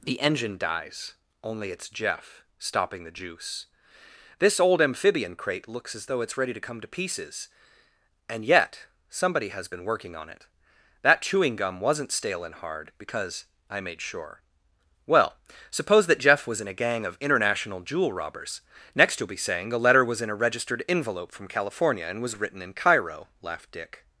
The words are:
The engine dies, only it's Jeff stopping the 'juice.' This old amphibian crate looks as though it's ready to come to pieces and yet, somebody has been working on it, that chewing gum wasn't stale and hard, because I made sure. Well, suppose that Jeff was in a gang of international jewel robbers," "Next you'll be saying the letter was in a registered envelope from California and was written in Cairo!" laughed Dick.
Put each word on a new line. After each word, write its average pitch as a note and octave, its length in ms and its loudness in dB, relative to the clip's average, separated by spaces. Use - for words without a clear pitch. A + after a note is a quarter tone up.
The B2+ 160 -4
engine A#2+ 380 0
dies, E2 560 -6
only G#2+ 260 -6
it's - 200 -10
Jeff - 540 -4
stopping F#2 460 -4
the E2 80 -14
'juice.' F2 560 -12
This G3+ 200 4
old F3+ 220 6
amphibian C3 540 2
crate - 320 -6
looks A#2 260 -10
as G#2+ 140 -12
though B2+ 140 -2
it's A2+ 160 -4
ready B2+ 140 0
to A2+ 80 -8
come A#2 220 -10
to G#2+ 60 -14
pieces - 640 -8
and A2+ 180 -8
yet, C#3 400 2
somebody D#3+ 400 -2
has F#2+ 180 -10
been F2 160 -12
working G2 320 -6
on D#2+ 140 -12
it, - 180 -20
that D3 200 6
chewing D#3+ 360 0
gum F#2+ 240 -2
wasn't C#3+ 320 0
stale F2+ 320 -4
and D#2+ 100 -12
hard, D#2 420 -10
because G2+ 460 -6
I G2+ 120 -6
made F2 180 -8
sure. - 420 -10
Well, C#3 300 6
suppose G#3 380 4
that D#3 120 6
Jeff C#3+ 280 6
was A2 140 -4
in G2+ 60 -6
a G2 60 -8
gang A#2 320 -2
of F2 140 -6
international G#2 600 2
jewel C3+ 320 -2
robbers," - 480 -8
"Next D#3 240 4
you'll A2 80 -2
be F#2+ 100 -10
saying F#2 320 -2
the A#2+ 80 -2
letter B2 280 8
was A#2 160 -2
in A2 80 -2
a G#2 60 -2
registered A#2 540 -2
envelope A2+ 440 -2
from G2 160 -14
California G#2 560 0
and G2 160 -6
was A#2 160 -4
written G2 240 -6
in F#2 120 -12
Cairo!" F2+ 540 2
laughed E2+ 300 -8
Dick. - 360 -14